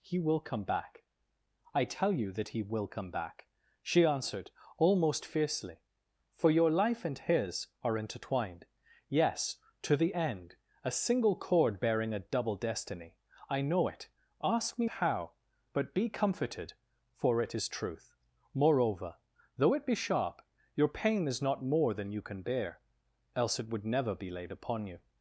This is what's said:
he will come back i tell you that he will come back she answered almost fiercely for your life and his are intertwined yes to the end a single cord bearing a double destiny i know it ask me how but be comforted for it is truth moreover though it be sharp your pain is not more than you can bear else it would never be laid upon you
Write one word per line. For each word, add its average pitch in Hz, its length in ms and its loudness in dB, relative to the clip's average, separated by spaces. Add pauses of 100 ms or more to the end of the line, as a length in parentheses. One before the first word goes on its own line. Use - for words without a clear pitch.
he 175 140 -2
will 160 220 2
come 110 240 -4
back - 400 -4 (720)
i 135 100 4
tell 196 260 0
you 117 200 0
that 107 180 -4
he 113 140 -2
will 104 240 -2
come 95 240 -8
back 82 360 -8 (360)
she 175 200 4
answered 135 460 0 (280)
almost 165 480 4
fiercely 143 560 -4 (500)
for - 180 4
your 160 220 6
life 214 320 2
and 147 160 -4
his 107 480 0 (160)
are 113 140 2
intertwined 107 680 -4 (440)
yes - 480 0 (240)
to 147 160 2
the 165 160 2
end 117 420 -4 (300)
a 131 60 0
single 233 440 2
cord 135 460 2
bearing 113 320 0
a 104 60 -2
double 113 360 -2
destiny 95 600 -6 (320)
i 139 100 -2
know 143 300 2
it - 180 -12 (340)
ask 220 380 -2
me 233 100 2
how 107 440 -2 (420)
but 139 180 -2
be 220 160 0
comforted 139 640 -2 (400)
for 117 300 2
it 107 120 -4
is 107 140 -4
truth - 480 -8 (380)
moreover 120 600 2 (420)
though 165 160 4
it 294 100 -4
be 247 100 2
sharp 117 460 -2 (340)
your 147 140 4
pain 208 400 0
is 127 140 -4
not 139 200 0
more 135 300 2
than 101 200 -4
you 104 100 -4
can 98 180 -10
bear 110 400 -4 (540)
else 120 240 0
it 113 100 -6
would 110 160 -4
never 117 300 0
be 92 160 -6
laid 90 200 -8
upon 107 360 -6
you 87 140 -12 (200)